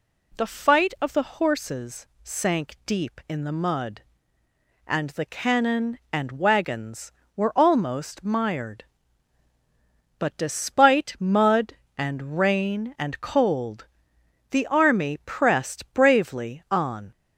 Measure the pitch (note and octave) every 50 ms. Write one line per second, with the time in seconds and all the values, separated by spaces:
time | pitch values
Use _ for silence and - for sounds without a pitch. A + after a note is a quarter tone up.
0 | _ _ _ _ _ _ - - A3+ - - - - D4 C#4+ D4+ F4 F#4+ - _
1 | C#4+ C#4+ - D4+ C4 - - - D#4+ D#4 D4+ - - - C#3+ B2+ A#2+ A#2+ - -
2 | - _ _ _ - - - - - G3 F3 E3 D3+ - - _ _ - G#3+ F#3+
3 | D#3+ - _ - - - D#3 D3+ D3 D3 D#3 D#3+ F3 F3+ E3 C3+ B2 A2+ G#2 -
4 | _ _ _ _ _ _ _ _ _ _ _ _ _ _ _ _ _ - - D#3
5 | D3+ C#3 - - D#3 _ - - - B3 B3 A#3+ A#3 A#3 A#3 A#3 A#3 A#3 A#3 -
6 | _ _ - D3+ C#3 B2+ C3 C3+ E3+ G#3 A3 G#3+ F3 - B2 A2+ A2 A2 A2+ -
7 | - - _ _ _ _ _ - G3+ A3 - - D4+ F4 E4+ B3 E3+ B2+ B2 C3+
8 | D3+ - - - F#3 G#3 A3 A3+ A3+ G#3+ F3+ C#3 A#2 A2 G#2 G#2 - _ _ _
9 | _ _ _ _ _ _ _ _ _ _ _ _ _ _ _ _ _ _ _ _
10 | _ _ _ _ E3+ D3 _ - E3 D3+ - - - - _ - C4+ C4+ C4 D4
11 | - - - _ F#3 F#3+ G3 G#3 G#3+ G#3+ A3 A3+ A3+ - - _ _ _ _ -
12 | C#3 C#3 C#3 C3+ C3+ C#3 D3+ E3+ F#3+ G3 G3 G3 G3 G3 G3+ G#3 A3 A#3+ C4+ -
13 | D3+ C#3+ C#3 - - - - C#4 B3+ G#3 D#3 C3 A#2+ A2+ G#2+ A2+ - _ _ _
14 | _ _ _ _ _ _ _ _ _ _ - C4+ A#3+ - C4+ D4+ D#4 D#4 B3 G3+
15 | D3+ C#3+ D3 - _ - - - C#4+ A#3+ F3 B2+ C3 - - - - _ _ -
16 | C4 C#4 C4+ A3+ E3+ - - B2 A#2 A#2 B2 D#3 _ _ G3 F3+ D#3 C3 A#2 G#2+
17 | G#2 F#2+ _ _ _ _ _